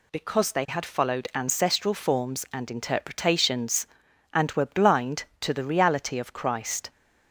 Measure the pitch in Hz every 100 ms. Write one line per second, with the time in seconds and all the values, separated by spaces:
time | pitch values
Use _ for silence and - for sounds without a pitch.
0 | _ 156 - 220 202 - 135 165 - -
1 | 131 127 - 135 127 - 180 - 202 202
2 | - 131 123 131 - 135 120 120 - -
3 | - - 175 170 - 123 117 - - _
4 | _ _ _ 165 156 - 139 - 202 143
5 | 123 151 - _ - 139 135 170 180 143
6 | - 123 120 - 135 117 110 - - _
7 | _ _ _